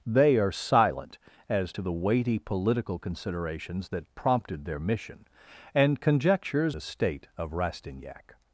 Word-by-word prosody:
They 135 +3 +6
are 100 -3 +3
silent - - +2 0.3
as 95 -4 -1
to 100 - -7
the 90 -2 -3
weighty 110 +6 +1
political 100 -1 -1
considerations 85 0 -6
that - - -8
prompted 125 - -1
their 75 -4 -6
mission, 100 +7 -4 0.5
and 140 -1 +5
conjectures 155 0 +2
the - - -8
State 70 - -4
of 80 -2 -6
Rastignac. 75 -6 -7
100 Hz, 135 wpm, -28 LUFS, 85-125 Hz, 0.5 s, They